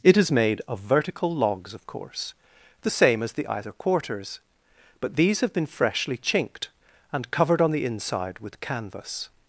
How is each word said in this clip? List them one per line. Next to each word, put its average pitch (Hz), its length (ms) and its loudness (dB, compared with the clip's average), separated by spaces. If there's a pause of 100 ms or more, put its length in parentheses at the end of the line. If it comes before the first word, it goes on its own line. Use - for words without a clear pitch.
It 185 140 8
is 196 140 2
made 110 360 4
of 117 120 -6
vertical 147 540 0
logs 101 400 -2
of - 140 -16
course, - 480 -12 (480)
the 220 80 -2
same 120 320 4
as 113 100 -4
the - 160 -6
either 104 240 -6
quarters, 135 680 -4 (600)
but - 160 -4
these 185 240 4
have 233 120 0
been 165 140 0
freshly 127 500 -2
chinked, - 540 -4 (420)
and 127 180 -4
covered 165 300 2
on 160 120 4
the 160 120 -2
inside 101 560 -4
with 107 200 -14
canvas. - 720 -10 (180)